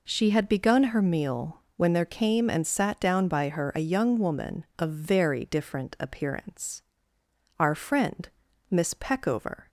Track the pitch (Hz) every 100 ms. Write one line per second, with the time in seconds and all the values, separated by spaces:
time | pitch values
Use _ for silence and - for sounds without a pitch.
0 | - - 214 214 208 202 220 254 269 226
1 | 190 165 143 120 147 - _ - 175 170
2 | 170 - 214 226 233 160 160 - 202 208
3 | 185 185 185 156 143 156 143 - 160 185
4 | 240 233 185 147 - - - - 160 156
5 | 156 190 165 127 113 151 - 135 127 -
6 | 143 - 143 135 - - - - _ _
7 | _ _ _ _ _ - 151 151 - 285
8 | 214 - - _ _ _ _ 180 165 -
9 | - 262 165 113 - - -